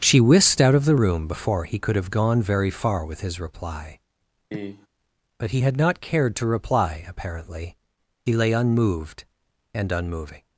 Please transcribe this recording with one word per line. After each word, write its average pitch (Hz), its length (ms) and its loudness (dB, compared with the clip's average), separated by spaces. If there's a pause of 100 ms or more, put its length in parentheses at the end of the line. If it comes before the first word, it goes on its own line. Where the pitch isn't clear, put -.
She - 160 6
whisked 139 400 6
out 131 140 6
of 143 120 2
the 151 100 4
room 87 340 2
before 85 380 -4
he 107 120 -6
could 104 180 -2
have 95 140 -2
gone 113 320 2
very 98 280 0
far 95 340 -2
with 120 160 -10
his 90 200 -6
reply. 78 600 -10 (1400)
But 110 140 -4
he 127 120 0
had 131 160 0
not 165 240 0
cared 135 360 0
to 117 100 -2
reply, 104 640 -2
apparently. 82 680 -10 (500)
He 117 100 0
lay 113 180 2
unmoved 113 720 0 (500)
and 101 160 -2
unmoving. 85 520 -6 (160)